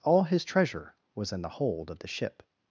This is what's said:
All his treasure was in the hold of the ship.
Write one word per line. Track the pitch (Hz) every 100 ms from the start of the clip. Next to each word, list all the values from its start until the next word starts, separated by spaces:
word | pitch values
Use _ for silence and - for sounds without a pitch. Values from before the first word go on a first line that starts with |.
All | 151 180
his | 165 175
treasure | - 190 170 80 - _ _
was | - 101
in | 92
the | 82 -
hold | 139 82 78
of | 82
the | -
ship. | - 120 - _ _ _